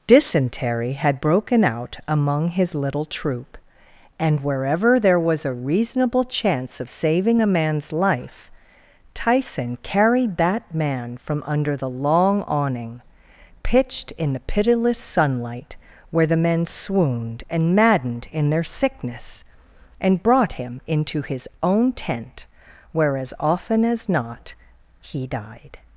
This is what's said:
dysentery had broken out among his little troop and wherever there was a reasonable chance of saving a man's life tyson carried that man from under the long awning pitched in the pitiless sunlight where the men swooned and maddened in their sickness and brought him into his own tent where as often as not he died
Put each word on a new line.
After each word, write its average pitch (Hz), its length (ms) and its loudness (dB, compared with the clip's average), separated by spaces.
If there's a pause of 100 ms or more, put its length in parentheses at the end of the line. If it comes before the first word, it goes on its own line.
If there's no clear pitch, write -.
dysentery 127 840 2
had 139 280 0
broken 208 420 2
out 120 340 -2 (100)
among 147 420 0
his 180 240 0
little 143 320 -2
troop - 520 -6 (640)
and 156 200 2
wherever 147 600 2
there 185 200 4
was 165 260 0
a 135 80 -2
reasonable 226 720 0
chance 147 560 -2
of 123 100 -8
saving 190 520 2
a 220 60 2
man's 156 460 0
life 156 580 -2 (640)
tyson 135 680 -2
carried 226 560 2
that 175 360 0
man 131 440 -2
from 151 280 -4
under 147 300 0
the 135 160 -4
long 165 540 2
awning 123 580 -4 (600)
pitched - 480 0
in 147 220 -2
the - 60 -4
pitiless 233 580 0
sunlight 123 800 -2 (340)
where 160 160 2
the 160 120 2
men 170 260 2
swooned 123 840 -2
and 165 260 2
maddened 143 560 2
in 151 180 0
their 160 140 2
sickness - 800 -6 (560)
and 185 240 2
brought 240 300 4
him 123 320 -8
into 151 360 0
his 131 260 -6 (140)
own 214 300 2
tent - 540 -8 (460)
where 147 260 2
as 131 220 -6
often 180 440 0
as 233 240 -2
not 120 460 -4 (460)
he 131 260 -8
died 113 540 -12 (160)